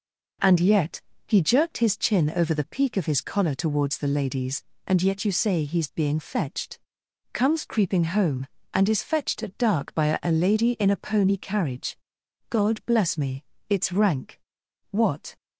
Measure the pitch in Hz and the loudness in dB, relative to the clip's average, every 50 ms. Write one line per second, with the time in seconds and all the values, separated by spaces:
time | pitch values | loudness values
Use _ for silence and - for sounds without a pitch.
0 | _ _ _ _ _ _ _ _ - 190 185 165 175 196 214 202 151 - - - | _ _ _ _ _ _ _ _ 2 4 4 4 4 4 4 2 2 -2 -6 -14
1 | _ - - - - - - 202 156 - 226 269 330 330 _ - 233 214 - _ | _ -20 -20 -20 -4 2 2 2 4 4 2 2 2 0 _ 0 0 0 0 _
2 | - - 214 185 151 151 - 175 170 156 156 143 139 _ - - 277 254 - - | -2 0 2 2 2 2 2 0 0 2 0 -2 -2 _ -2 -2 -2 0 0 -2
3 | - - 147 - - - - 202 190 160 139 - - 156 147 147 143 139 - - | -2 0 -2 -2 -4 -2 -2 0 0 0 -2 -2 -2 0 0 0 0 0 -2 -4
4 | - 143 143 143 139 131 - 131 127 131 135 - _ - - - _ - 190 180 | -2 -2 0 0 -2 -2 -2 -4 -4 -4 -6 -8 _ -16 -20 -18 _ 0 0 2
5 | 180 190 196 196 - 214 180 - - 214 185 165 151 143 165 170 156 - _ - | 2 0 0 0 -2 -2 -2 0 -2 0 0 0 -2 0 -2 -2 -2 -2 _ -2
6 | 151 147 147 156 - - - 247 156 139 _ - - - - _ _ _ _ _ | 0 0 0 -2 -4 -4 -4 -4 -4 -2 _ -10 -10 -10 -14 _ _ _ _ _
7 | _ _ _ _ _ _ - - 240 277 320 311 - _ - 226 202 - - 175 | _ _ _ _ _ _ -4 0 0 0 0 0 -4 _ 0 0 2 2 2 0
8 | 165 160 175 214 196 160 135 127 135 - - - - _ - 196 196 202 220 - | 0 2 2 2 2 2 0 -2 -6 -8 -12 -20 -20 _ -4 -2 -2 0 0 -4
9 | - - - 311 - - - - 214 190 _ _ 247 226 185 143 - - _ 160 | -2 -2 -4 -4 -2 -6 -8 -8 -10 -10 _ _ 0 0 0 -2 -4 -4 _ -2
10 | 151 151 156 - - 180 165 160 175 190 214 208 226 240 240 - 208 196 202 - | 0 0 0 -2 -2 -2 0 0 2 0 0 2 0 -2 0 0 0 0 0 -2
11 | - - 220 208 196 190 196 190 - - 190 208 175 139 127 - - - - _ | -4 -2 0 0 2 2 0 -2 -4 -4 -2 -2 -2 -2 -4 -6 -8 -12 -12 _
12 | _ _ _ _ _ _ _ _ _ _ - 220 202 214 226 - _ - 233 226 | _ _ _ _ _ _ _ _ _ _ -2 0 2 0 0 -2 _ 0 2 2
13 | 190 - - 156 143 135 131 135 _ _ - - _ _ 202 190 - - 180 196 | 2 0 0 -2 -2 -2 -2 -6 _ _ -20 -20 _ _ -2 -2 -2 -2 0 2
14 | 214 196 151 131 - - - _ _ _ _ _ _ _ _ _ _ _ - 208 | 2 2 2 -2 -4 -10 -20 _ _ _ _ _ _ _ _ _ _ _ 0 0
15 | 233 180 143 - - - - _ _ _ _ | 2 2 0 -4 -10 -18 -18 _ _ _ _